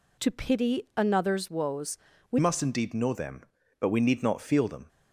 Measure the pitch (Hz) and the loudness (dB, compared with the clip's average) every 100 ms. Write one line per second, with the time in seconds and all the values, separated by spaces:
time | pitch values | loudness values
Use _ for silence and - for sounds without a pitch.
0 | _ _ 254 - - 254 240 254 - - | _ _ -4 -2 -2 0 0 -2 -4 -2
1 | 208 202 180 190 185 165 147 139 147 - | 2 2 2 -2 -4 -4 -2 -4 -8 -10
2 | _ _ _ - 170 160 143 120 113 113 | _ _ _ 2 2 2 -2 0 -2 0
3 | 123 120 71 65 - _ _ _ 101 113 | -2 -2 -6 -10 -20 _ _ _ 0 2
4 | 120 123 117 - - 147 110 73 67 _ | 2 2 0 -2 2 2 2 -6 -16 _
5 | _ | _